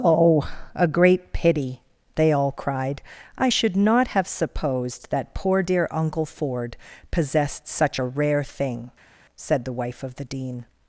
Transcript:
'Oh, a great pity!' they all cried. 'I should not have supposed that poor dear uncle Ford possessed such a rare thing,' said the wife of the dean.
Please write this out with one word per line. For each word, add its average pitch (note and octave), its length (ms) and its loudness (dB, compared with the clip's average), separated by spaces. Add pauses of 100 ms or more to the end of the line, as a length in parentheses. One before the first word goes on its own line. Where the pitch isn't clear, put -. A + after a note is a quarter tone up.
'Oh, E3 460 4 (260)
a F3 120 2
great F3+ 440 4
pity!' C#3+ 520 0 (320)
they D#3 160 4
all C#3 220 0
cried. C3+ 480 -4 (360)
'I B3+ 120 2
should A3 280 0
not A3 380 4
have F#3 140 2
supposed C3 840 -4
that C#3 240 -2
poor F#3+ 300 0
dear F3+ 260 0
uncle D#3+ 340 -2
Ford B2 520 -6 (340)
possessed D3 560 0
such - 340 0
a C3 60 0
rare D3 400 0
thing,' B2+ 460 -6 (460)
said C3 300 -2
the C3 80 -6
wife B2 280 -6
of C3 140 -10
the D3 100 -10
dean. B2+ 400 -8 (240)